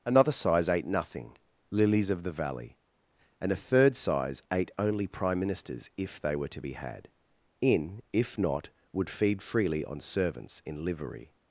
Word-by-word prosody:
Another 135 +4 +7
size 85 - +3
ate 90 -1 +2
nothing - - -4 0.3
lilies 105 0 +4
of 90 -3 -1
the 90 - -3
valley, 70 -7 -6 0.6
and - - -1
a - - +2
third 130 +1 +6
size 65 - 0
ate 90 -1 0
only 105 -1 +1
Prime 95 0 -1
Ministers 95 -10 -4
if 95 -1 -6
they 75 -1 -1
were 70 -1 -3
to - - -7
be 70 - -7
had, - - -11 0.5
in, 90 +9 +2
if 115 +3 0
not, - - -1 0.2
would 95 0 -2
feed 105 -2 +1
freely 95 -9 0
on 75 +1 -9
servants - - -1
in 75 0 -8
livery. 80 -6 -6
90 Hz, 165 wpm, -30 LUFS, 75-105 Hz, 0.6 s, Another